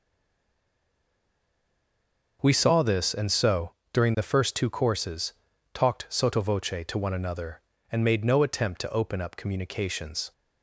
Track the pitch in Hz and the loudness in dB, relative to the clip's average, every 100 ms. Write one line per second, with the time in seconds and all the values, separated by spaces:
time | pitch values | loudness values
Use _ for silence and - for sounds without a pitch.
0 | _ _ _ _ _ _ _ _ _ _ | _ _ _ _ _ _ _ _ _ _
1 | _ _ _ _ _ _ _ _ _ _ | _ _ _ _ _ _ _ _ _ _
2 | _ _ _ _ 139 135 - 170 123 95 | _ _ _ _ 2 4 6 4 4 2
3 | - - 104 - 120 92 85 _ _ - | 0 -2 -2 2 2 2 -2 _ _ 2
4 | 117 110 - 139 123 - 120 - 127 104 | 2 2 2 2 2 0 -2 0 0 0
5 | 95 82 - _ _ _ _ - 127 - | -4 -6 -8 _ _ _ _ 0 0 0
6 | - - 123 113 101 101 - 90 85 107 | -8 0 0 0 0 -2 -2 -8 -6 -4
7 | 98 92 92 87 85 - _ _ _ 113 | -2 -2 -4 -6 -8 -12 _ _ _ 0
8 | 113 113 113 135 143 - 104 87 - 113 | 2 2 2 2 2 0 -4 -4 -6 -4
9 | 113 92 85 - 101 95 92 - 95 - | -2 -4 -6 -6 -4 -4 -4 -4 -4 -6
10 | 78 78 - _ _ _ | -8 -8 -10 _ _ _